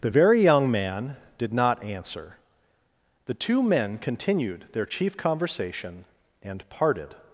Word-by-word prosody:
The 115 - -1
Very 195 - +6
Young 140 -8 +6
Man 105 +6 -3 0.2
did 115 -3 -4
not 120 -2 +2
answer; 100 -4 -10 0.9
the - - -4
two 250 +3 0
men 110 - +1
continued 120 - -3
their 110 -2 -3
chief 195 +1 -3
conversation 155 - -4 0.4
and 95 -1 -12
parted. - - -1
120 Hz, 130 wpm, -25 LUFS, -, 0.9 s, Very